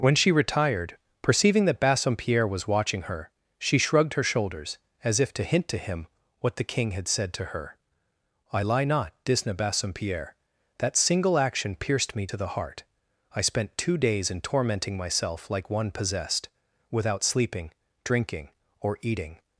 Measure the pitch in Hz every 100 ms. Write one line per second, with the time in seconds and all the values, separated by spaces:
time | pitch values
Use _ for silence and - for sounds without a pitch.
0 | 131 147 196 156 - 151 151 98 85 -
1 | _ _ - 123 208 208 190 120 135 135
2 | 139 113 - 117 110 95 104 104 107 101
3 | - 85 78 _ _ _ - 139 - 151
4 | 156 - 127 120 101 80 73 - _ _
5 | 120 110 135 - 101 170 - - - 85
6 | 82 _ _ _ 123 - 120 - 113 95
7 | 92 - 95 - 90 85 71 - _ _
8 | _ _ _ _ _ 101 101 123 139 151
9 | 82 _ - 127 117 90 104 - 101 85
10 | 104 87 69 _ _ _ _ - 120 -
11 | - 175 185 165 135 - 104 95 - 131
12 | - 107 98 98 92 - 80 - _ _
13 | _ _ _ 107 - - 104 - - 175
14 | 127 104 92 90 - 139 123 101 - 95
15 | 87 - 92 82 - 101 - 104 107 -
16 | 98 95 80 - - _ _ _ _ 117
17 | 107 98 - 131 117 92 82 _ _ _
18 | - 120 113 82 73 _ _ _ 104 104
19 | 120 104 78 82 _